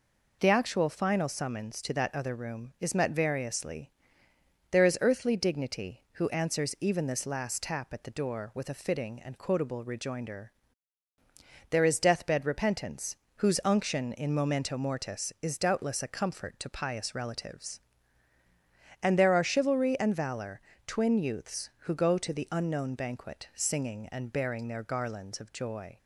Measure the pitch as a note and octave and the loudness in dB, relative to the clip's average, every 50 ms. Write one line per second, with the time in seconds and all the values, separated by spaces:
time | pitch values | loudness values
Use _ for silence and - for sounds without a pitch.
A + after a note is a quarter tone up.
0 | _ _ _ _ _ _ _ _ - F#3+ G3 A#3+ B3 - - F#3+ D#3+ D3+ - - | _ _ _ _ _ _ _ _ 6 6 6 6 2 0 2 2 2 2 2 0
1 | F#3+ F#3+ G#3 G3 D#3+ C#3 - - D3 C3 A#2+ G#2+ G#2+ A2 - - - - C#3 C#3+ | 0 2 2 2 0 -2 -2 -4 -4 -4 -4 -4 -6 -8 -10 -8 -6 -4 0 0
2 | C3 - - D3 B2+ C3 B2 A#2 A#2+ A#2 A#2 A2+ A#2 B2+ _ _ F3+ E3 - F#3 | 0 0 0 -4 -4 -4 -4 -4 -6 -8 -8 -8 -10 -14 _ _ -6 -2 2 2
3 | E3+ D#3+ D#3+ D#3+ D#3+ D#3 D3 C3+ B2 A#2 - - - D#2 E2 D#2 C#3+ _ _ _ | 2 2 2 2 2 2 0 -2 -4 -4 -6 -6 -6 -8 -8 -10 -10 _ _ _
4 | _ _ _ _ _ _ _ _ _ _ _ _ _ _ - F#3 F3+ F3+ F3 - | _ _ _ _ _ _ _ _ _ _ _ _ _ _ 6 6 6 6 6 6
5 | - A#3 B3+ - - A#3+ A#3 F#3 - F#3 D#3 C#3+ C3+ B2+ - - G2+ F#2 B2 _ | 4 4 4 4 2 0 0 2 2 0 0 0 -4 -4 -4 -8 -8 -10 -10 _
6 | _ _ _ - E3+ - - D#3+ E3 E3 - - D3 C#3 - _ F#3+ G3 G3 F3 | _ _ _ -2 -2 0 0 0 0 0 0 -2 -2 -4 -4 _ -2 0 0 0
7 | D#3 C3+ B2+ - - C#3 C#3 C3+ B2+ A#2 - - - - E3+ C#3+ B2+ _ - A2+ | -2 -2 -2 -4 -4 -4 -4 -4 -4 -6 -6 -8 -4 -4 -4 -4 -4 _ -10 -10
8 | - C3 A2+ D3+ C#3+ B2+ A#2 A2+ G#2 A2 _ C3+ C3+ - C#3 - - - F3 C#3+ | -10 -8 -4 -4 -2 -2 -2 -4 -6 -6 _ -8 -6 -6 -8 -6 -2 -2 0 0
9 | B2 G#2+ A2+ B2 - C3 B2+ _ - - F#3+ E3+ D3+ B2 B2+ A#2+ A#2 B2 B2 A#2 | -2 -6 -8 -12 -12 -14 -14 _ 0 2 2 2 2 0 -2 -6 -4 -6 -6 -4
10 | - C3+ B2+ B2 A#2+ A2 G#2 G2 G#2 A2 _ _ _ _ _ _ _ _ _ _ | -4 -4 -4 -4 -6 -6 -8 -10 -12 -16 _ _ _ _ _ _ _ _ _ _
11 | _ _ _ _ _ _ _ - - - - - - _ - D#3+ D#3+ E3 D#3 - | _ _ _ _ _ _ _ -20 -20 -20 -20 -20 -6 _ 4 4 6 6 4 6
12 | - F3 F3 - - - D#3 C#3+ C3+ D3+ C#3+ - G#3+ G#3+ G3 - - G2 D2 - | 6 6 6 6 2 0 0 2 2 0 -2 0 0 0 0 0 -4 -8 -8 -8
13 | - - - _ _ _ _ - - G3+ F3+ - - F#3+ G3+ G#3 - - - C#3 | -10 -10 -10 _ _ _ _ 2 4 4 4 4 4 4 4 4 2 0 -2 -2
14 | B2+ A#2+ A#2 - D3 C#3+ D3 D3 C#3+ D3 D3 C#3 C3+ - C#3+ B2+ C3+ C3+ C3 B2+ | -2 -4 -4 -2 0 0 2 2 2 2 2 0 0 -2 -4 -2 -2 -2 -2 -4
15 | - - G2+ - - - - _ - D#3+ C#3 - - F3+ F#3+ - - C#3+ C3 - | -6 -8 -8 -6 -8 -8 -8 _ -6 -6 -2 0 2 2 2 2 -2 -4 -4 -4
16 | C3+ - - - G3+ F#3 E3 - - F2+ - _ - - - - D3 C3+ B2 A2 | -6 -6 -4 -2 -2 -2 -2 -4 -10 -10 -10 _ -12 -10 -6 -6 -4 -4 -4 -4
17 | - - - B2+ B2 A#2 A2+ - - - - - - - - - _ _ _ _ | -6 -6 -6 -6 -6 -6 -6 -8 -10 -10 -12 -10 -12 -12 -12 -12 _ _ _ _
18 | _ _ _ _ _ _ _ _ _ _ _ _ _ _ _ _ _ - - _ | _ _ _ _ _ _ _ _ _ _ _ _ _ _ _ _ _ -20 -12 _
19 | - F#3+ F#3 F3 F#3+ F#3+ F#3 F3 E3+ - - C#4 C4+ C#4 C#4 C4 C4 C4 C4 - | 2 4 6 8 8 8 8 6 4 4 2 4 4 4 4 4 4 2 2 2
20 | - G#3+ G3+ D#3+ D3+ C3 B2+ A2+ G#2 G2+ G2 - _ - - _ _ - - - | 2 2 2 2 0 -2 -2 -4 -6 -8 -10 -12 _ -20 -20 _ _ -6 0 2
21 | A3+ A3+ A#3 A3 D#3+ C3+ A2 G2 - - - - - - _ _ - - E3 D3+ | 4 4 4 4 4 2 -2 -2 -6 -8 -8 -8 -8 -10 _ _ -4 -4 0 2
22 | E3+ E3+ F3+ F3+ - - D3+ D3 D3 - E3 E3+ E3+ E3 D#3 C#3+ C3+ C3 C3 - | 4 4 4 2 0 -2 -4 -4 -4 -2 -2 -2 0 0 0 -2 -2 -4 -4 -4
23 | C3+ B2 B2 - - - - _ - - _ - - - - D3 C3+ A#2+ G#2+ G#2 | -4 -6 -6 -8 -10 -14 -12 _ -16 -18 _ -4 -2 0 0 0 -2 -2 -6 -8
24 | A2 - - B2+ B2+ A#2+ - C#3+ C3 B2+ A#2+ A2+ A#2 A#2 A#2 A2+ A2 - C3 B2 | -10 -8 -8 -8 -8 -2 -2 -2 0 0 -2 -4 -6 -6 -6 -8 -6 -4 -4 -2
25 | B2 A#2 G#2+ G2+ F#2+ G2 G2 - A2 - - - B2+ A2+ A2 G#2+ F#2+ F2+ - _ | -2 -4 -4 -8 -10 -10 -10 -12 -12 -14 -10 -8 -6 -6 -6 -8 -10 -12 -16 _
26 | _ | _